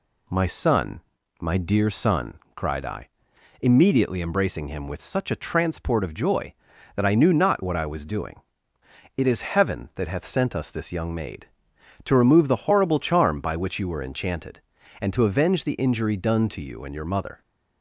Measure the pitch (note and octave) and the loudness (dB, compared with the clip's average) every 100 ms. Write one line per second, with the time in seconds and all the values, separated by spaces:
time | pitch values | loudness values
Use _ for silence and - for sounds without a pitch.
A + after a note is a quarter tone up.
0 | _ _ _ F#2 F#2+ - E3 A#2 G#1+ G1+ | _ _ _ 0 0 0 2 2 0 -10
1 | _ _ _ _ E2 F#2 E2+ G#2 G#2+ - | _ _ _ _ -2 -2 2 2 2 0
2 | A2+ E2 A1+ - _ - D#2+ C#2 C2 G1+ | 0 0 -2 -12 _ -6 -4 -4 -6 -10
3 | - _ _ _ _ _ B2+ B2 G3 C#3+ | -16 _ _ _ _ _ 4 6 6 2
4 | G2 F#2 E2+ F#2 G2 - C#2+ D2+ C#2 D2+ | 0 -2 -4 -2 -2 -4 -8 -8 -8 -10
5 | - G3 - - - E3 E3+ - - A2+ | -6 -8 -6 -8 -4 -2 -2 -4 -2 0
6 | F#2 D#2+ D3+ F#3+ - _ _ - - - | -2 -4 -2 -2 -6 _ _ -20 -10 -2
7 | G2 G#2 E3+ D#3+ F#3+ - F2+ E2+ D2+ D2+ | 2 4 4 4 2 0 -2 -2 -2 -6
8 | D2+ G#2+ A1 G1+ _ _ _ _ _ - | -6 -6 -6 -12 _ _ _ _ _ -20
9 | - - C3 A#2+ - G3+ D#3+ C#2 A#1 - | -12 -2 0 0 0 0 0 -2 -8 -8
10 | E2 F2+ - C3+ B2+ E2 - D#2 - F2 | -6 -6 -2 0 0 -2 -6 -8 -6 -6
11 | E2+ E2+ C#2 G1+ - _ _ _ - - | -4 -6 -8 -12 -18 _ _ _ -20 -18
12 | - C3 B2 D#3+ C#3+ B2 - G3+ F#3 D3+ | 2 6 8 8 6 0 4 2 4 0
13 | - F3 A#2 D2 E2 D#2+ F#2 - F#2 D#2+ | 2 2 2 0 -4 -2 -4 -4 -4 -4
14 | C2+ C2 F#2 E2+ - - _ _ - - | -6 -6 -4 -4 -8 -18 _ _ -20 -6
15 | G2+ B2 A2 G2+ E3 F#3 - - C3 A2+ | -2 2 2 4 2 2 0 0 0 0
16 | A2 G2+ A2 A2+ A2 - C#2 A#1 C#2 C#2+ | 0 0 2 2 2 -2 -10 -10 -10 -8
17 | D#2 G2 - - _ _ _ _ | -4 -4 -4 -14 _ _ _ _